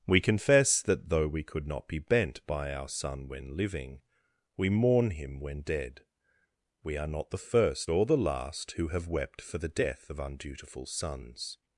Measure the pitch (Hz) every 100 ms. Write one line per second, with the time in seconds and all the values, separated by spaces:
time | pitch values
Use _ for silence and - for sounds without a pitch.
0 | - 92 - 107 - 139 135 - - 95
1 | - 82 76 78 76 80 73 69 - 80
2 | - 117 85 - - 73 71 69 69 -
3 | 73 67 67 65 67 76 101 82 65 65
4 | _ _ _ _ _ - 95 104 123 123
5 | 117 78 69 67 71 73 73 76 64 65
6 | _ _ _ _ _ _ _ _ 80 73
7 | 76 76 - - - 120 92 67 - 82
8 | 110 151 85 65 67 - - - 80 87
9 | 85 80 67 - - 85 80 - 71 65
10 | - 73 69 67 71 67 - 65 64 -
11 | 82 67 60 60 - - _